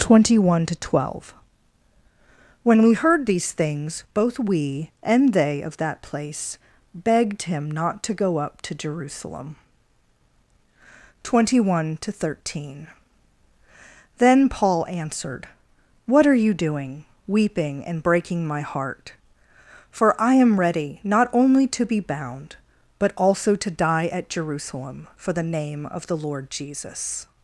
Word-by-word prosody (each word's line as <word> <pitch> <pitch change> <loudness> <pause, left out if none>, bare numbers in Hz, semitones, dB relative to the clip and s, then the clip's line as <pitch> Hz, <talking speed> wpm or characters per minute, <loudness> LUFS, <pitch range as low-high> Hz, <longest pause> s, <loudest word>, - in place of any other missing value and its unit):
Twenty 220 -2 +7
one 170 -2 +3
to 170 +1 -4
twelve - - -3 1.3
When 230 -2 +7
we 230 +1 +8
heard 320 +2 +3
these 180 -5 0
things, 155 -1 -4
both 240 +5 0
we 160 - -2
and 250 +5 +4
they 145 -7 +1
of 160 -1 -10
that 155 -1 -5
place 150 0 -8 0.3
begged 210 +3 +1
him 150 -4 -5
not 165 +6 -4
to 220 - -4
go 185 -4 0
up 145 0 -7
to - - -7
Jerusalem. 150 -1 -10 1.6
Twenty 235 -3 +3
one 160 -2 -2
to 210 - -7
thirteen 155 -4 -8 1.3
Then 255 +2 +7
Paul 185 -8 0
answered, 165 -4 -8 0.6
"What 290 +5 +6
are 275 -5 +5
you 215 -1 +2
doing, 150 -3 -5 0.2
weeping 180 -9 -1
and 170 -2 -6
breaking 170 0 0
my 150 -1 -4
heart? 135 -3 -8 0.8
For 220 -2 +3
I 230 +4 +4
am 245 -6 +6
ready 170 -5 -1
not 215 +5 +3
only 265 +2 +5
to 245 - -1
be 220 -2 -1
bound, 145 -4 -9 0.4
but 200 0 +1
also 195 +2 +3
to 205 0 -4
die 165 -1 0
at 175 0 -6
Jerusalem 145 -3 -8
for 185 - -4
the 165 -1 -3
name 150 -2 -6
of 170 +3 -10
the 175 - -3
Lord 145 -3 -8
Jesus." 145 -1 -7
170 Hz, 135 wpm, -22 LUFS, 150-215 Hz, 1.6 s, we